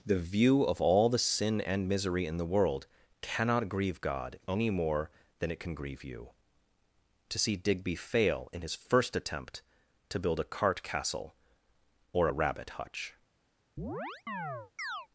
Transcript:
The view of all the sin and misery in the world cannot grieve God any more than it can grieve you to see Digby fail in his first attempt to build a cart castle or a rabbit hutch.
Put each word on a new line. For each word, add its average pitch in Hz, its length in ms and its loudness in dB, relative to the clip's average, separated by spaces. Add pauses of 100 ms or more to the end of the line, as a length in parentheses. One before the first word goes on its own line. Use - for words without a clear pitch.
The 98 160 2
view 110 440 4
of - 180 0
all 95 280 6
the 120 100 2
sin 107 420 0
and 95 260 -2
misery 92 380 0
in 80 120 -4
the 85 80 -2
world 82 420 2 (340)
cannot 117 480 -2
grieve 95 320 -2
God 65 460 -4
any 107 240 0
more 78 400 0 (280)
than 85 120 -2
it 80 80 -6
can 85 160 -6
grieve 69 280 -8
you 58 280 -12 (1000)
to - 100 -2
see 107 160 4
Digby 92 400 2
fail 80 560 2
in 87 100 -8
his 85 140 -6
first - 400 2
attempt 73 460 -6 (480)
to 101 100 -2
build 85 200 0
a 78 100 -4
cart - 340 0
castle - 520 -6 (760)
or 87 160 4
a 76 60 4
rabbit 78 400 -2
hutch. - 480 -10 (2000)